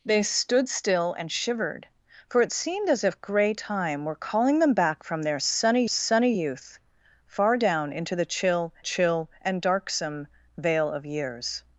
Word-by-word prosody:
They 215 -2 +4
stood 250 +5 +2
still 175 -3 0
and 165 -2 -8
shivered, 235 +4 -3 0.4
for 245 - +4
it 235 - +1
seemed 370 +4 -2
as 255 -8 +2
if 190 -3 0
gray 205 +1 +2
Time 175 -9 -4
were 155 0 -4
calling 240 - +1
them 315 -5 +5
back 170 -8 +1
from 165 -1 -5
their 150 -2 -1
sunny 225 - +3
sunny 230 +3 +3
youth 155 - -5 0.5
far 210 +4 +2
down 165 - +1
into 165 +4 -5
the 175 - +1
chill 175 -2 -1
chill 165 -3 0
and 190 -1 -2
darksome 165 -6 -2 0.3
vale 160 -2 +1
of 145 0 -7
years. 130 - -5
180 Hz, 165 wpm, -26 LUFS, 155-220 Hz, 0.5 s, them